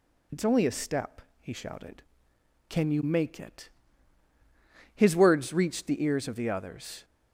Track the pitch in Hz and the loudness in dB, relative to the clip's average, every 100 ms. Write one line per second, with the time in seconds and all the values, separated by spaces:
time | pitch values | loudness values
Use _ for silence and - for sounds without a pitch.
0 | _ _ _ 147 214 254 151 - - 143 | _ _ _ -4 2 4 2 -2 -6 -6
1 | - - - _ - 117 - - - - | -6 -16 -20 _ -12 -10 -12 -12 -16 -20
2 | _ _ _ _ _ _ _ 175 156 151 | _ _ _ _ _ _ _ -2 0 0
3 | 147 165 151 - - - - _ _ _ | 0 0 -2 -8 -20 -20 -20 _ _ _
4 | _ _ _ _ _ _ _ - - - | _ _ _ _ _ _ _ -20 -20 2
5 | 208 165 190 156 131 160 175 - - 143 | 4 8 6 6 2 0 0 -2 -4 -2
6 | 151 139 127 117 117 98 92 - - - | 0 0 -4 -4 -2 -4 -6 -14 -16 -16
7 | _ _ _ | _ _ _